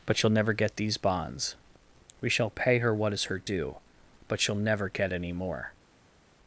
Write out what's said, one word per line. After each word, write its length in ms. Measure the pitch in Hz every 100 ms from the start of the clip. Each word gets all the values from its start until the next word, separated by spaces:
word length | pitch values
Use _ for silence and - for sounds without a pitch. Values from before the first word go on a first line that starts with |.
But 120 | - 110
she'll 120 | 113
never 240 | 107 107
get 220 | 107 107
these 220 | - 107 104
bonds; 580 | 98 92 80 65 - - - - _ - - -
we 80 | 120
shall 200 | - 110
pay 300 | - - 123
her 140 | 120
what 200 | 107 107
is 120 | 101
her 160 | - 95
due, 300 | 107 95 69 73 - - - - -
but 120 | 110
she'll 160 | -
never 340 | 104 107 107 95
get 220 | - 98
any 220 | 90 87
more." 400 | 87 92 71 - - _ _ _ _ _ _